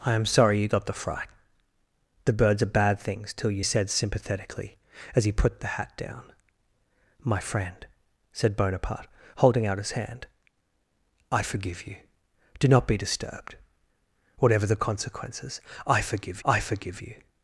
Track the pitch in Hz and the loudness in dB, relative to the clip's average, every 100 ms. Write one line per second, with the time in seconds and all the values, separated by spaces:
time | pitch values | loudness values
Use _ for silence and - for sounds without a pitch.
0 | 131 113 110 - 113 104 107 104 - - | 0 0 4 6 6 4 2 0 -2 -8
1 | - 76 - _ _ _ _ _ _ _ | -8 -8 -10 _ _ _ _ _ _ _
2 | _ _ - 107 110 104 101 107 104 101 | _ _ -2 4 4 4 2 4 4 2
3 | - 101 101 - 113 101 98 113 98 - | -4 -8 -10 -4 -4 -2 0 0 0 0
4 | 104 110 - 98 - - - _ _ - | -2 -4 -4 -6 -6 -12 -12 _ _ -20
5 | - - 107 104 113 - - - 95 - | 0 2 2 2 2 0 -8 -6 -10 -10
6 | - - - _ _ _ _ _ _ _ | -10 -10 -16 _ _ _ _ _ _ _
7 | _ _ 127 101 - 110 92 - - _ | _ _ -2 -2 -2 -4 -4 -10 -20 _
8 | _ _ _ - 117 101 98 92 - - | _ _ _ -2 0 2 0 0 -4 -8
9 | - - - - 135 120 107 98 101 123 | -10 -20 -20 4 4 6 0 -2 -4 -6
10 | 110 120 - _ _ _ _ _ _ _ | -8 -12 -18 _ _ _ _ _ _ _
11 | _ _ _ 117 95 104 95 87 - 101 | _ _ _ -2 -2 -4 -6 -8 -12 -16
12 | _ _ _ _ _ - 135 131 - 107 | _ _ _ _ _ 2 6 6 6 -2
13 | - - - - - - - _ _ _ | -2 -6 -6 -10 -16 -20 -20 _ _ _
14 | _ _ _ - 123 110 104 113 - 104 | _ _ _ 0 4 4 2 0 0 -4
15 | - - - - 135 - - - - 151 | -8 -10 -12 -12 -12 -14 -14 -10 0 0
16 | - 104 - 90 - 104 - 101 92 90 | 2 -6 -6 -4 0 0 0 -6 -6 -12
17 | 110 - _ _ | -14 -16 _ _